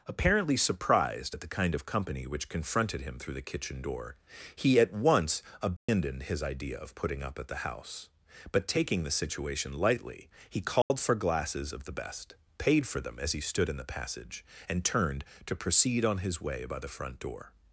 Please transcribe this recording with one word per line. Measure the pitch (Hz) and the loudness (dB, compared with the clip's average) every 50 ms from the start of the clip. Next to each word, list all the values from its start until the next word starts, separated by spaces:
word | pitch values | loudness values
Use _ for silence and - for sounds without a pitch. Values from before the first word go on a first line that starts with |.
| _ | _
Apparently | - - - - 180 202 214 190 151 135 | -8 -4 2 4 4 4 4 4 2 2
surprised | 117 - - 98 90 - - 120 101 71 60 53 60 - - | 2 2 0 0 -2 4 6 6 6 6 2 -2 -6 -6 -8
at | - - | -8 -8
the | - 87 | -8 -6
kind | - - 95 87 78 | -2 0 2 2 2
of | 71 - | 0 -4
company | - - 107 95 78 69 65 64 | -2 -2 -2 0 0 -4 -4 -4
which | 65 73 73 - - | -4 -4 -4 -4 -4
confronted | - 85 76 - - 113 113 104 - 78 | -4 -4 -4 0 0 0 0 0 -2 -6
him | - 67 62 64 | -6 -8 -10 -8
through | - - 67 | -8 -6 -6
the | 67 | -6
kitchen | 69 - - 71 - - 67 65 | -6 -6 -8 -8 -6 -6 -8 -6
door, | 65 69 65 60 57 - - _ _ _ - - - - - | -6 -6 -6 -6 -8 -12 -14 _ _ _ -20 -18 -18 -18 -12
he | - - 135 131 120 | 2 4 6 8 8
at | 117 - | 8 6
once | 104 104 120 156 156 107 80 76 - - - - - - | 4 4 6 6 6 6 6 2 -2 -4 -6 -12 -10 -4
abandoned | - 98 90 - _ - 113 95 78 69 65 65 - | -2 -2 -2 -2 _ 2 4 4 4 0 -2 -6 -4
his | - 95 82 | -4 -4 -2
idea | 78 69 69 67 71 67 62 - | -2 -4 -4 -4 -4 -6 -6 -8
of | - - - | -10 -12 -6
putting | - - 76 69 67 | -4 -2 -2 -2 -4
up | 69 67 69 71 | -6 -8 -6 -8
at | 69 - | -8 -6
the | 69 69 - | -6 -6 -6
house; | - 57 - - - - - - - _ _ _ _ - - - - | -6 -6 -8 -12 -12 -14 -14 -14 -18 _ _ _ _ -20 -18 -14 0
but | - 101 95 - | 0 0 2 4
taking | - 165 165 - 107 90 | 2 2 2 2 2 0
the | 80 69 | 0 0
situation | - - 82 73 - - 71 71 69 67 - 65 | -2 -2 -2 -2 -4 -4 -4 -4 -4 -4 -4 -4
lightly, | 71 71 90 110 127 - - - - - - - - - - - | -2 2 4 4 4 2 -2 -10 -12 -12 -18 -20 -20 -20 -20 -6
he | - 104 | -6 -4
called | 92 - - 127 123 - 139 135 | -4 2 4 4 4 4 0 0
for | - - 120 | 2 0 2
glasses | 107 98 87 82 78 73 - - 73 71 71 | 2 4 2 2 2 0 -2 -4 -4 -4 -4
of | - 69 | -6 -8
the | 69 - | -10 -8
best, | 65 62 55 - - - - _ - _ _ _ _ - | -8 -8 -8 -8 -10 -12 -14 _ -20 _ _ _ _ 0
paid | - 147 156 151 131 | 2 4 4 4 2
for | - - 67 | 0 -6 -6
them | 64 62 57 60 | -6 -6 -6 -4
as | 69 76 | -4 -2
he | - 76 | -2 -2
stood | 71 - - - 90 76 | -4 -2 0 0 0 2
in | 73 | 0
the | 69 65 | -6 -8
passage, | - - - 62 - - 60 58 58 - - - - - - - - | -8 -8 -8 -8 -8 -8 -10 -10 -12 -14 -16 -16 -18 -20 -16 -8 -4
and | 87 90 87 | -4 -2 0
turned | - - 120 92 73 67 69 - - - - - | 2 2 2 2 2 0 -4 -8 -10 -16 -16 -6
to | - 95 | -6 -6
proceed | - - 92 85 - - 131 120 120 113 | -2 0 4 6 6 6 6 4 4 2
on | 110 101 95 | 2 2 0
his | 90 98 87 80 | -2 -2 -4 -2
way | 80 76 67 60 64 | -4 -4 -4 -4 -6
by | 64 67 67 | -6 -6 -6
the | 78 | -8
front | - - - 71 65 64 - | -10 -8 -8 -8 -8 -8 -8
door. | - 65 57 - - - _ _ _ _ | -8 -8 -8 -10 -14 -18 _ _ _ _